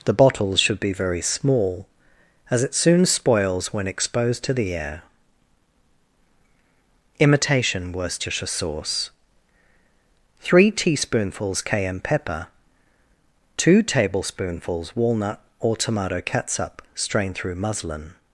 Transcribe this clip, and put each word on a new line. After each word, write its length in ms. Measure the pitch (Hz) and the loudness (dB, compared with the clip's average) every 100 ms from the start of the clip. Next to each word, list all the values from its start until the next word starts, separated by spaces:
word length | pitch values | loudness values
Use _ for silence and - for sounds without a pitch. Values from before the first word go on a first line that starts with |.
The 80 | - | 0
bottles 460 | 107 135 - 101 95 | 6 6 6 0 2
should 200 | - 101 | 0 0
be 140 | 101 | -2
very 280 | 92 92 90 | -2 -2 -2
small, 640 | - - 139 131 95 90 - _ _ _ _ _ - | -4 -2 0 2 0 -4 -14 _ _ _ _ _ -2
as 140 | 123 | -2
it 100 | 135 | 0
soon 300 | - 165 175 | 2 4 6
spoils 720 | 185 - - 110 98 92 - | 4 2 4 4 4 -2 -4
when 140 | 107 95 | -4 -4
exposed 560 | - - 120 120 120 | -4 -4 0 0 -2
to 100 | - | -2
the 200 | 131 98 | -2 -2
air. 280 | 85 73 78 - _ _ _ _ _ _ _ _ _ _ _ _ _ _ _ _ _ _ _ _ - | -4 -6 -10 -16 _ _ _ _ _ _ _ _ _ _ _ _ _ _ _ _ _ _ _ _ 2
IMITATION 720 | 147 143 - 139 110 95 87 | 6 6 4 0 0 -4 -6
WORCESTERSHIRE 540 | 90 90 - - - - | -4 -4 -6 -6 -6 -6
SAUCE. 640 | - 87 76 - - - _ _ _ _ _ _ _ _ _ _ _ _ _ | -4 -4 -6 -6 -6 -6 _ _ _ _ _ _ _ _ _ _ _ _ _
Three 320 | - 180 208 | 4 6 6
teaspoonfuls 880 | 202 180 147 - 117 98 - 101 92 | 4 -2 -2 0 -2 -2 -4 -4 -4
cayenne 400 | - 107 92 92 | -2 -2 -2 -6
pepper. 480 | - 147 - 80 90 _ _ _ _ _ _ _ _ _ _ - | -2 -2 -2 -8 -10 _ _ _ _ _ _ _ _ _ _ 0
Two 240 | - 202 | 6 6
tablespoonfuls 1120 | 220 135 98 95 - - 92 85 - 85 82 117 | 4 0 0 0 -4 -6 -6 -6 -6 -6 -6 -2
walnut 460 | 117 113 101 110 _ _ | 0 0 -2 -6 _ _
or 160 | 113 110 | -4 -2
tomato 460 | - 107 95 90 | -2 -2 -2 -4
catsup 600 | - 123 - - 82 - _ | -4 -4 -4 -6 -6 -10 _
(strained 420 | - - 110 98 90 | -10 -4 -2 -2 -6
through 200 | 95 90 | -8 -4
muslin). 580 | 104 107 82 76 78 - _ | -4 -4 -6 -10 -12 -20 _